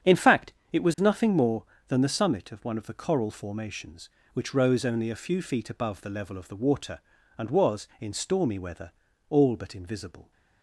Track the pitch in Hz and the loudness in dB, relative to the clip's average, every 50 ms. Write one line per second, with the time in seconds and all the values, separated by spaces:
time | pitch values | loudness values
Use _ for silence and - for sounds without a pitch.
0 | _ 185 185 - - - 156 143 - - _ _ _ _ - 165 170 175 156 - | _ 6 6 8 8 6 6 6 2 -10 _ _ _ _ -4 2 2 2 2 4
1 | 190 214 202 - 233 220 196 160 123 117 113 107 - _ _ _ _ _ 139 127 | 2 2 4 4 0 2 4 4 4 2 2 -2 -6 _ _ _ _ _ 2 2
2 | 135 139 - - 214 185 131 92 - - 113 101 - 123 110 110 - - 110 - | 2 2 2 0 0 0 0 -2 -6 -14 -18 -10 -8 -6 -6 -6 -8 -10 -14 -10
3 | - - 165 135 110 107 - - - 101 101 107 110 107 - - - 87 82 82 | -2 -2 0 0 0 -2 -6 -8 -10 -8 -8 -8 -8 -8 -10 -12 -14 -14 -18 -18
4 | - - _ _ _ _ _ 127 113 - - 139 127 127 127 117 - 123 117 117 | -20 -20 _ _ _ _ _ -6 -6 -2 0 2 4 4 4 2 2 0 -2 -2
5 | 110 113 110 - - - 175 185 - - - 117 110 - 113 _ 120 110 98 - | -2 -4 -6 -8 -4 -4 -4 -4 -2 -4 -4 -4 -4 -8 -8 _ -6 -6 -6 -8
6 | - 104 101 104 101 - 98 95 90 - 104 98 120 143 143 - - - 87 - | -10 -10 -8 -8 -8 -8 -10 -14 -12 -14 -10 -2 0 0 0 0 -4 -12 -14 -14
7 | _ _ _ _ _ _ _ - - 107 135 190 185 127 107 104 - _ _ _ | _ _ _ _ _ _ _ -10 -8 -2 0 2 2 2 0 -2 -10 _ _ _
8 | 117 104 98 - - - 185 190 180 127 101 95 90 90 85 - 85 82 _ _ | -10 -8 -8 -8 -4 -2 0 0 0 -2 -2 -4 -8 -10 -10 -12 -14 -18 _ _
9 | _ _ _ _ _ _ 156 143 143 131 113 - 95 - - 101 90 90 110 98 | _ _ _ _ _ _ 4 4 4 4 2 -2 -8 -12 -12 -14 -10 -10 -10 -10
10 | - 87 - - - _ _ _ _ _ _ _ | -10 -14 -16 -20 -20 _ _ _ _ _ _ _